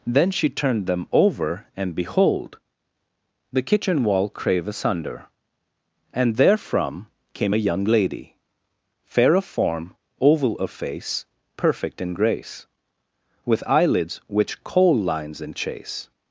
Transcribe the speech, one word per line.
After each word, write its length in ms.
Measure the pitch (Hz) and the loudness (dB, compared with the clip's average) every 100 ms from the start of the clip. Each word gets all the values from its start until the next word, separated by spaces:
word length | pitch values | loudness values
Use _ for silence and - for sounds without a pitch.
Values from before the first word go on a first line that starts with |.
Then 260 | - 123 190 | 2 2 2
she 180 | 185 147 | 0 -2
turned 380 | - 139 113 92 | 0 -2 0 0
them 200 | 90 - | -2 0
over 540 | 135 196 117 78 87 - - | 2 2 0 -4 -4 -10 -8
and, 180 | 95 | -6
behold, 600 | 82 87 - 185 87 57 - _ _ _ _ _ _ _ _ _ | -4 -2 2 2 0 -6 -18 _ _ _ _ _ _ _ _ _
the 80 | 131 | -4
kitchen 420 | 127 208 196 165 | 0 0 2 0
wall 260 | 110 95 101 | 2 2 0
crave 380 | - 110 92 87 | -4 0 0 -2
asunder, 600 | 104 120 90 76 62 - _ _ _ _ _ _ _ _ | -4 -4 -2 -6 -10 -16 _ _ _ _ _ _ _ _
and 240 | 123 123 113 | -2 0 4
therefrom 720 | 151 214 - 104 71 76 110 _ _ | 4 4 0 -2 -2 -6 -16 _ _
came 220 | - 104 | -4 -2
a 40 | 107 | 0
young 260 | 101 87 | 0 0
lady, 500 | 98 113 92 58 64 _ _ _ _ _ _ _ | 2 2 2 -4 -14 _ _ _ _ _ _ _
fair 300 | _ - 127 | _ 2 4
of 100 | 180 | 2
form, 500 | - - 92 82 85 - _ _ | -2 -2 -2 -2 -8 -14 _ _
oval 360 | 135 156 131 101 | 4 4 0 -2
of 120 | 92 | -6
face, 540 | - 71 76 - - - _ _ - | -4 -8 -6 -8 -10 -12 _ _ -2
perfect 440 | 165 - 78 - | 0 0 -6 -6
in 120 | 90 | -6
grace, 540 | 78 110 92 - - _ _ _ _ _ _ _ _ | 0 0 0 -8 -18 _ _ _ _ _ _ _ _
with 180 | - 113 - | -2 -2 2
eyelids 540 | 143 170 101 82 - _ | 2 4 2 -2 -10 _
which 360 | 104 104 - | 0 0 -4
Kohl 320 | - 185 185 127 | -2 2 4 4
lines 440 | 92 80 76 76 | 0 -2 -6 -10
enchase. 680 | 76 76 - 64 - - - _ _ | -10 -6 -8 -8 -12 -14 -16 _ _